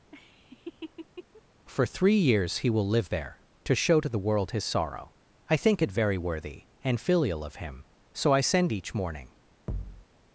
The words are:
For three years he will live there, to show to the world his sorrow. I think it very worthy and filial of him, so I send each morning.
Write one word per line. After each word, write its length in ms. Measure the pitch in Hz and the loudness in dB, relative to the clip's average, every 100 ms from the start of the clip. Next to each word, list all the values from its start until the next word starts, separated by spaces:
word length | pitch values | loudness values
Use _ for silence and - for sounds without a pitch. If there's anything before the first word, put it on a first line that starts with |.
| _ 302 - _ _ 247 339 _ 320 - - - - 440 _ _ - | _ -20 -20 _ _ -18 -18 _ -18 -16 -18 -18 -20 -20 _ _ -8
For 180 | - 120 | -2 -2
three 320 | - 190 214 | 2 4 4
years 420 | 156 107 87 - | 4 4 2 0
he 100 | 127 | 0
will 180 | 110 101 | 2 2
live 220 | 113 104 | 0 0
there, 300 | 82 69 - _ _ - | -6 -6 -16 _ _ -2
to 100 | 131 | 0
show 240 | - 160 | 4 2
to 100 | 135 | 2
the 80 | 113 | -2
world 340 | 98 107 95 | 0 0 0
his 120 | 107 | -4
sorrow. 480 | - - 80 - - _ _ _ - | -2 -2 -2 -6 -14 _ _ _ -2
I 80 | 160 | 2
think 240 | 220 208 | 2 2
it 100 | 139 | 0
very 260 | 98 107 95 | 2 2 0
worthy 460 | 87 80 76 80 - _ | -2 -4 -6 -14 -20 _
and 180 | 131 120 | -4 -2
filial 420 | - 180 123 78 | 2 2 2 -2
of 120 | 76 | -6
him, 300 | - 80 65 - _ _ | -10 -12 -12 -18 _ _
so 200 | - 156 | -2 2
I 80 | 139 | 2
send 300 | 135 185 180 | 4 2 2
each 240 | 104 - | -2 -4
morning. 360 | 110 90 76 65 _ _ _ - - - - - _ _ | -4 -4 -6 -14 _ _ _ -6 -6 -8 -16 -20 _ _